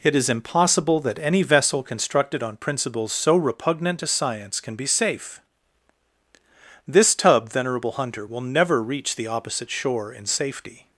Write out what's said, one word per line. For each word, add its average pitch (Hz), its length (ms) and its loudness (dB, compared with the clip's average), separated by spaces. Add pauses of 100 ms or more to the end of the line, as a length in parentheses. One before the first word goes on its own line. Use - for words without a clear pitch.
"It 147 120 4
is 131 140 2
impossible 160 720 2
that 120 180 -4
any 170 240 2
vessel 143 400 4
constructed 139 580 -2
on 110 160 -6
principles 117 560 -4
so 156 220 4
repugnant 165 640 0
to 165 80 -8
science 110 540 -4
can 113 160 -10
be 131 100 -8
safe. - 560 -2 (1500)
This 185 260 6
tub, 117 360 6
venerable 127 420 -2
hunter, 113 340 -6
will 113 160 -10
never 135 420 2
reach 131 340 -6
the 110 100 -6
opposite 113 440 -6
shore 117 420 -4
in 104 140 -12
safety." - 600 -6 (100)